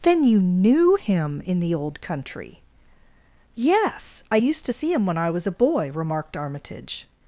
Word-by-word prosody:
"Then 345 -3 +4
you 230 -5 +6
knew 220 - +5
him, 165 - -2
in 180 0 -2
the 170 -1 -1
old 150 -1 -6
country?" 140 -7 -10 0.9
"Yes; 335 - +1
I 220 - +4
used 290 +8 +1
to 245 - -1
see 305 +8 -1
him 255 - +1
when 175 -2 -2
I 165 0 0
was 175 +2 -4
a 200 - -1
boy," 240 - 0
remarked 155 0 -5
Armitage. 145 -1 -9
185 Hz, 175 wpm, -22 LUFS, 160-265 Hz, 0.9 s, you